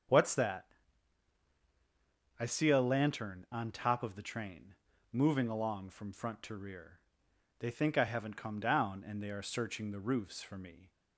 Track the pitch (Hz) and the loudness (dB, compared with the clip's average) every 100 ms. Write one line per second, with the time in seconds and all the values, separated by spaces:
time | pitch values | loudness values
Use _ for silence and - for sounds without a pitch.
0 | _ 135 175 - 110 92 - _ _ _ | _ 6 6 0 0 -2 -12 _ _ _
1 | _ _ _ _ _ _ _ _ _ _ | _ _ _ _ _ _ _ _ _ _
2 | _ _ _ - 120 - 160 139 123 135 | _ _ _ -6 -4 2 6 6 6 4
3 | 147 - 104 92 - 117 117 - 120 120 | 4 0 -8 -8 -6 -4 -4 0 2 2
4 | 113 95 - 113 101 82 101 - _ _ | 0 -6 -8 -8 -8 -12 -20 -20 _ _
5 | _ 117 151 139 117 110 110 101 95 - | _ 2 4 4 0 0 0 -2 -8 -10
6 | 104 95 117 107 - 107 98 92 80 82 | -12 -6 -6 -6 -12 -10 -10 -12 -14 -20
7 | _ _ _ _ _ _ 120 - 151 147 | _ _ _ _ _ _ -8 0 0 2
8 | 113 117 107 104 113 104 113 147 104 95 | 2 0 -6 -8 -8 -2 2 2 0 -4
9 | 104 104 101 101 - - 113 - 107 101 | -8 -6 -6 -6 -6 -4 -4 -4 -6 -4
10 | 101 131 92 - - 95 90 82 92 _ | 0 0 -2 -12 -12 -12 -12 -16 -20 _
11 | _ | _